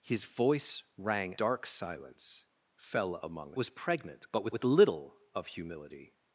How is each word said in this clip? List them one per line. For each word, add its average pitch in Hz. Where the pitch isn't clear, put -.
His 113
voice -
rang 98
dark 120
silence -
fell 95
among 80
was 123
pregnant, -
but -
with 113
with 117
little 127
of 92
humility. 73